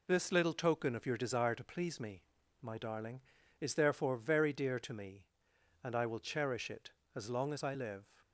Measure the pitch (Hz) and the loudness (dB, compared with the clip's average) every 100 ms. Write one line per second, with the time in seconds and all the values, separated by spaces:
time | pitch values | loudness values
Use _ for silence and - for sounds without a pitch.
0 | - 180 - 180 170 147 170 156 139 117 | 4 2 6 4 4 4 2 4 0 0
1 | 139 120 120 123 120 117 - - 175 - | -2 0 2 4 2 2 -6 -4 -4 -4
2 | 110 95 _ _ _ _ 120 110 113 110 | -10 -10 _ _ _ _ -8 -6 -4 -4
3 | 110 127 _ _ _ _ 143 - 147 - | -6 -10 _ _ _ _ -2 4 4 4
4 | 139 123 113 156 156 139 135 123 - 110 | 0 0 2 4 4 2 -2 -2 -6 -8
5 | 98 98 _ _ _ _ _ _ 131 117 | -10 -14 _ _ _ _ _ _ -2 0
6 | 120 113 - 156 143 117 - 107 - _ | 0 -2 -4 -2 0 -2 -6 -10 -14 _
7 | _ 135 104 123 139 143 143 139 117 98 | _ -10 -4 -2 -2 -2 -4 -4 -6 -6
8 | 107 _ _ | -12 _ _